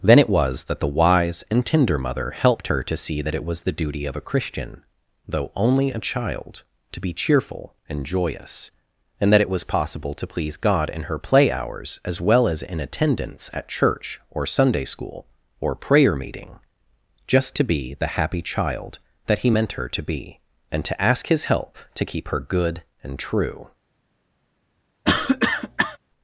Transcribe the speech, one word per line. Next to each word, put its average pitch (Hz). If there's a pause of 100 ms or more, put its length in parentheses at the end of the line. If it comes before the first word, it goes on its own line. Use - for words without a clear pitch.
Then 113
it 143
was 71
that -
the -
wise 85
and 120
tender 107
mother 64
helped -
her 67
to 80
see 76
that 73
it 78
was 82
the 90
duty 73
of 71
a 76
Christian, - (440)
though 76
only 131
a 107
child, 98 (300)
to -
be 92
cheerful - (140)
and 71
joyous, 87 (480)
and 101
that 104
it 92
was 92
possible 73
to -
please 78
God 90
in 80
her 78
play 135
hours 57
as 87
well 113
as 80
in 82
attendance 73
at -
church - (100)
or 73
Sunday 110
school - (320)
or 131
prayer 139
meeting, 104 (680)
just -
to 143
be 69
the 76
happy 85
child - (280)
that 107
he 123
meant 113
her 62
to -
be, - (320)
and 78
to -
ask 120
his 156
help - (180)
to -
keep -
her -
good 85 (200)
and 69
true. - (2500)